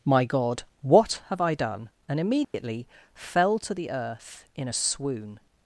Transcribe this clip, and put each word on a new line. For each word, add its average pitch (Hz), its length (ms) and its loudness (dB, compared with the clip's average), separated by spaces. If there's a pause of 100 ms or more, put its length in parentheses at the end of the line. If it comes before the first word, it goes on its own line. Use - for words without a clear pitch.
my 131 200 4
God; 120 380 0 (180)
what 165 460 6
have 185 140 -4
I 170 120 2
done?" 113 360 -4 (160)
and 147 140 -2
immediately 147 640 -2 (260)
fell 196 460 2
to - 160 -6
the 175 160 -6
earth 117 640 -8
in 131 140 -4
a 117 60 -4
swoon. 110 640 -4 (280)